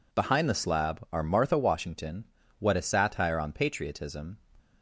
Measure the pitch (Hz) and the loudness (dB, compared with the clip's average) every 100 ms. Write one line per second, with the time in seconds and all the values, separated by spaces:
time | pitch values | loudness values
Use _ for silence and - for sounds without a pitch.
0 | _ - - 139 165 104 - 80 78 78 | _ -2 2 2 2 0 0 0 0 -4
1 | - 82 78 98 135 156 117 82 90 80 | -6 -4 2 2 4 2 2 0 -4 -8
2 | 78 90 113 _ _ _ 104 92 - 104 | -8 -10 -12 _ _ _ 2 2 2 2
3 | 104 - 85 82 76 - 147 - 73 76 | 2 2 0 0 -4 -2 -2 -2 -8 -6
4 | 73 76 80 107 _ - _ _ | -8 -8 -10 -12 _ -20 _ _